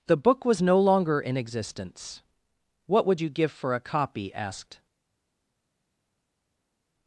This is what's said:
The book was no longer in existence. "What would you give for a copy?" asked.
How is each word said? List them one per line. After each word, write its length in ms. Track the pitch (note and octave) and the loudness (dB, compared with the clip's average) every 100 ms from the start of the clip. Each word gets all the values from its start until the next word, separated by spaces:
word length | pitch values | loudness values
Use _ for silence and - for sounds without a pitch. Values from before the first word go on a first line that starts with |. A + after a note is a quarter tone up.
| - | 0
The 100 | D#3+ | 2
book 280 | A3+ C4 | 4 2
was 160 | B3 F#3+ | 0 2
no 160 | F3+ F#3 | 4 4
longer 400 | G3 F#3+ D#3+ D3 | 6 4 2 -2
in 180 | B2+ C3 | -2 -4
existence. 840 | A#2 A#2 G#2 - F#2 - - - _ _ _ _ _ _ - | -4 -6 -6 -10 -12 -12 -18 -18 _ _ _ _ _ _ 0
"What 180 | G#3+ | 0
would 160 | F#3 F3 | 2 -2
you 80 | D#3+ | -2
give 240 | C3+ D3+ | -2 -2
for 220 | - C3+ | -2 -4
a 80 | B2 | -4
copy?" 520 | - D#3 C#3 A2+ F#2+ | -2 -4 -2 -4 -8
asked. 460 | G#2 G2+ - - - _ _ _ _ _ _ _ _ _ _ _ _ _ _ _ _ _ _ _ _ _ _ | -8 -10 -10 -18 -20 _ _ _ _ _ _ _ _ _ _ _ _ _ _ _ _ _ _ _ _ _ _